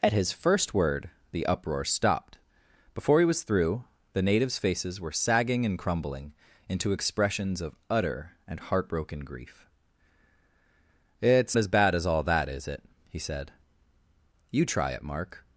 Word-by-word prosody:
At 105 - +5
his 95 -4 +2
first 185 - +2
word, 70 -8 0 0.2
the - - -4
uproar 70 0 -2
stopped; - - +1 0.6
before 145 +2 +5
he 175 - +7
was 165 0 +1
through, 100 +3 +1 0.3
the 95 - 0
natives' 110 +6 +2
faces 90 -1 -2
were 80 -3 -8
sagging 120 - +2
and 100 -5 -1
crumbling 75 -5 -5 0.3
into 95 +2 -2
expressions 100 -2 0
of 80 -3 -8
utter - - -1 0.2
and - - -9
heartbroken 80 -2 -3
grief. 60 -3 -14 1.5
"It's 125 +1 +5
as 110 -3 +4
bad 100 -2 +5
as 85 +1 -1
all 80 -2 +2
that, - - +2
is - - -9
it?" - - -8 0.3
he - - -10
said. 70 -1 -7 1.0
"You - - +3
try 65 - -1
it, 65 - -8
Mark." 75 +5 -8
95 Hz, 150 wpm, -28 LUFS, 80-110 Hz, 1.5 s, he